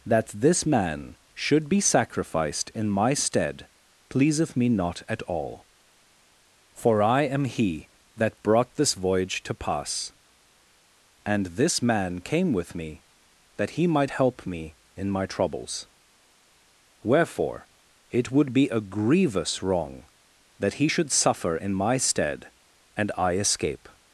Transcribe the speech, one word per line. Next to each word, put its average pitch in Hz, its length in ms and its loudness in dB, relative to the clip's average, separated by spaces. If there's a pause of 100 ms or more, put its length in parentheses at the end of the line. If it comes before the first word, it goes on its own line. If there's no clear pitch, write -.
That 110 280 2
this 135 320 2
man 87 500 0 (180)
should 147 360 0
be 196 100 4
sacrificed - 920 0
in 110 160 -2
my 104 240 2
stead 76 540 -2 (420)
pleaseth 151 480 2
me 123 100 2
not 92 400 0
at 110 160 -6
all. 69 440 -6 (1040)
For 107 300 2
I 127 200 4
am 139 220 -2
he 95 440 -2 (280)
that 113 240 -2
brought 113 360 2
this 147 180 0
voyage 92 480 0
to - 100 -8
pass; - 580 -6 (1120)
and 104 220 0
this 101 380 -2
man 98 360 0
came 170 320 0
with 90 220 -2
me 78 300 -10 (540)
that 104 140 -2
he 160 140 0
might 147 260 0
help - 380 0
me 80 280 -10 (200)
in 98 160 -4
my 98 140 0
troubles. - 640 -4 (1120)
Wherefore 104 640 0 (420)
it 120 220 0
would 139 220 4
be 135 160 4
a 113 100 0
grievous 104 840 0
wrong 80 440 -2 (540)
that 98 160 0
he 143 120 0
should 160 260 0
suffer 95 460 2
in 95 180 -4
my 104 260 0
stead 71 520 -2 (460)
and 104 200 -2
I 90 180 0
escape. 87 520 -2 (260)